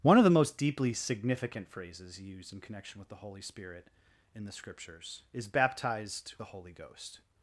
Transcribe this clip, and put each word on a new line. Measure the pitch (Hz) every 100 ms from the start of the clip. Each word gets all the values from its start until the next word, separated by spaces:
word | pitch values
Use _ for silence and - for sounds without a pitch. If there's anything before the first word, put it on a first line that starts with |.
One | 143 220
of |
the | 202
most | 165 - -
deeply | 143 143 127
significant | 113 - 113 117 123 120 110 92
phrases | - 87 82 90 90
used | 98 95 90
in | 101
connection | - 104 - 101
with | 98
the | 101
Holy | 104 98
Spirit | - - 92 87 _ _ _ _ _
in | 110
the | 101
Scriptures | - - 90 - 82 - - _
is | 123 104
"baptized | 135 131 - 127 110 107 - - -
the | 110
Holy | 98 90
Ghost." | 85 73 - - - _ _